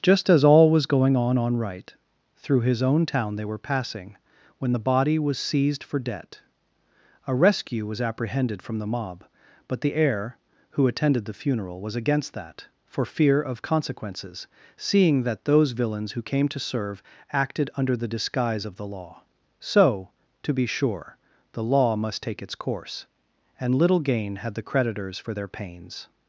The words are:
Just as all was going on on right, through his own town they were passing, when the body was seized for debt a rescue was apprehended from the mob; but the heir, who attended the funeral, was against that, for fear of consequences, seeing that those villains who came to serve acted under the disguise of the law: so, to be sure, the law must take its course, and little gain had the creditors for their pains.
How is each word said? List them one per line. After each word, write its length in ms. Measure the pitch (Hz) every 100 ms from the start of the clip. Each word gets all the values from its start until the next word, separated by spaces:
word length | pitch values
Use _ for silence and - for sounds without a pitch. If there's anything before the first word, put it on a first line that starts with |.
Just 300 | 175 190 -
as 120 | 160
all 280 | 147 151 160
was 160 | 160 -
going 280 | 139 135
on 220 | 131 120 127
on 200 | 120 120
right, 360 | 107 92 - _ _ _ _ _
through 200 | - 131
his 200 | 120 117
own 240 | 131 151
town 300 | 165 135 107
they 100 | 104
were 140 | 107 107
passing, 560 | - 135 117 101 92 - _ _ _ _
when 160 | 131
the 80 | 123
body 400 | 110 131 139 156
was 180 | 147 135
seized 460 | - 147 143 143
for 160 | - 143
debt 400 | 117 95 - - _ _ _ _ _ _ _ _ -
a 80 |
rescue 520 | 127 180 196 - 113 104
was 160 | 107
apprehended 580 | 120 - 113 120 127 101
from 200 | - 110
the 80 | 104
mob; 360 | 120 101 90 - _ _ _ -
but 140 | 127
the 120 | 143
heir, 440 | 151 151 107 110 - _ _ _
who 160 | - 127
attended 380 | 117 151 127 104
the 140 | 107
funeral, 400 | 143 120 95 90
was 140 | 107
against 400 | 117 113 147 -
that, 320 | 110 82 - - _ _
for 160 | -
fear 380 | 120 - 147 139
of 200 | 147 120
consequences, 880 | - 160 - 127 104 - 92 95 - _ - _
seeing 440 | - 202 180 139
that 200 | 120 110
those 280 | - 151 147
villains 420 | 117 117 107 107
who 100 | 120
came 240 | - 139 143
to 100 | 139
serve 460 | - 120 101 101 _ - _
acted 380 | 143 139 - 139 -
under 200 | 131 120
the 120 | 113
disguise 580 | 110 - 135 120 110 101
of 120 | 92
the 80 | 104
law: 360 | 98 87 - _ _ _ _
so, 480 | - 208 160 101 92 _ _ _
to 120 | -
be 120 | 127 120
sure, 520 | - 131 92 - - _ _ _
the 120 | -
law 300 | 113 139 123
must 300 | 110 107 -
take 180 | - 104
its 140 | 98 -
course, 500 | - 101 - - - _ _ _ _ _
and 160 | 127 127
little 240 | 175 185
gain 380 | 139 117 104 98
had 160 | 113
the 100 | 104
creditors 540 | - 135 120 104 95 92
for 160 | -
their 140 | 101 101
pains. 600 | - 95 87 90 - - _